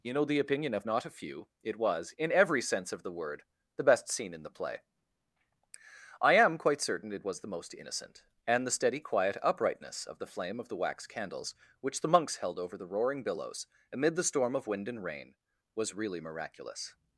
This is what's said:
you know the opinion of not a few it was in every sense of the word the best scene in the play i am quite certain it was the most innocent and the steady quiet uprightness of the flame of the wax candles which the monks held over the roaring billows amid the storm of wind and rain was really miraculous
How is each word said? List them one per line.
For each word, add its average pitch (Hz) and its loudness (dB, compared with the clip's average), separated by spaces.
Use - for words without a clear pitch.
you 123 -6
know 147 4
the 143 4
opinion 139 2
of 101 -2
not 113 2
a 165 -10
few 78 -12
it 107 -6
was 95 0
in 160 -2
every 170 6
sense 98 -2
of 92 -8
the 98 -4
word 78 -6
the 147 -4
best 135 6
scene 95 -6
in 80 -14
the 76 -12
play - -6
i 147 8
am 190 6
quite 147 2
certain 104 -2
it 92 -6
was 92 -4
the 113 -10
most 85 -8
innocent - -12
and 123 2
the 127 -2
steady 123 0
quiet 101 0
uprightness 117 -2
of - -12
the 92 -8
flame 101 -6
of 120 -10
the 104 -6
wax 85 -2
candles 87 -8
which - -4
the - -2
monks 160 4
held 90 -4
over 90 -6
the 90 -10
roaring 120 0
billows 76 -4
amid 151 2
the 175 0
storm 131 2
of 135 -2
wind 101 -2
and 120 -8
rain 71 -8
was 110 -2
really 92 -4
miraculous 78 -10